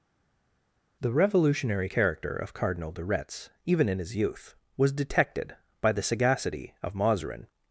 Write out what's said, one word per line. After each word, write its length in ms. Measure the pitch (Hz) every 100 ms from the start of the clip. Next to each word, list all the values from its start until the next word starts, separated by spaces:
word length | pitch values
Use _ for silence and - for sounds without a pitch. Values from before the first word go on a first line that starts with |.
| _ _ _ _ _ _ _ _ _ _
The 120 | 123
revolutionary 760 | 127 202 196 151 147 120 98
character 480 | 92 - 98 80 -
of 220 | - -
Cardinal 360 | - 101 87 80
de 140 | 85
Retz, 460 | 87 92 69 - - _ -
even 200 | 170 117
in 120 | 95
his 160 | 87
youth, 400 | 107 104 - - _ _ -
was 140 | 139
detected 640 | 139 139 - 147 - - - _ _
by 140 | 110
the 80 | 104
sagacity 720 | - 113 123 131 90 78 64 _
of 140 | 87
Mazarin. 500 | 98 107 104 76 57 - _ _